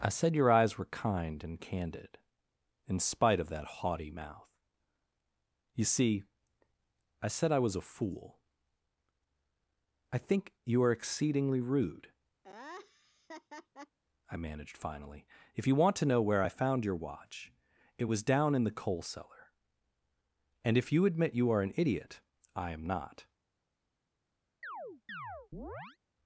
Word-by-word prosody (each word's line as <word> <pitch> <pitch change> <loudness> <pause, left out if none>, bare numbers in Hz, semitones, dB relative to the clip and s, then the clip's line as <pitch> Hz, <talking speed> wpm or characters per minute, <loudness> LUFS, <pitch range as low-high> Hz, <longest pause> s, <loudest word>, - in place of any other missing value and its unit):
I 100 - +2
said 165 +11 +2
your 140 -5 +5
eyes 115 -2 +6
were - - -6
kind 85 -8 -4
and 80 -1 -10
candid, 90 -4 -8 0.7
in 95 - -2
spite - - +4
of - - -5
that - - -9
haughty 85 -4 -3
mouth. - - -14 1.2
You 110 - 0
see, 110 -4 +3 1.0
I - - -2
said 160 +9 +1
I 145 - +5
was 115 -7 +1
a 90 - -4
fool." - - -8 1.7
"I 125 - -2
think 195 +8 -1
you 120 +1 +3
are 120 - +6
exceedingly 140 +3 0
rude," 130 +1 -2 2.2
I - - -9
managed 75 -3 -10
finally. 75 -2 -11 0.3
"If - - -6
you 135 - +5
want 175 +8 +5
to 160 - 0
know 125 -4 +4
where 105 -3 +3
I 95 - +1
found 130 -2 0
your 95 -3 -1
watch, 80 -5 -12 0.4
it 120 -2 -2
was 110 -2 0
down 140 +2 +4
in 125 - +3
the 105 - -3
coal 90 -5 -4
cellar. - - -12 1.1
And 115 0 +3
if 125 +1 +2
you 170 +6 +6
admit 165 -8 +1
you 120 -1 +3
are 105 -2 +3
an 95 0 -4
idiot, - - -1 0.4
I 90 -1 -5
am 80 0 -11
not. 95 +1 -6
115 Hz, 135 wpm, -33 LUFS, 90-135 Hz, 2.2 s, eyes